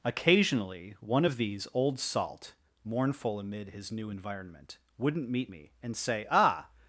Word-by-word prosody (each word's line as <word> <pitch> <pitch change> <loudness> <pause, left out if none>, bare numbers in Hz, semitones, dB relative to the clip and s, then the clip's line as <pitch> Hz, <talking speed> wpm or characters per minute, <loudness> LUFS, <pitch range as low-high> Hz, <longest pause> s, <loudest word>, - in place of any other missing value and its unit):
Occasionally 120 - +3
one 125 +10 +2
of 175 -7 +2
these 100 -4 -3
old 130 +1 +1
salt, - - -3 0.3
mournful 125 -1 -1
amid 100 0 -9
his 100 -1 -11
new 110 -1 -7
environment, 95 -7 -11 0.2
wouldn't 145 +1 -1
meet 125 -3 -2
me, 80 -6 -18
and 115 -1 -6
say, 110 -3 -2
"Ah! - - +5
110 Hz, 150 wpm, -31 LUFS, 100-130 Hz, 0.3 s, Ah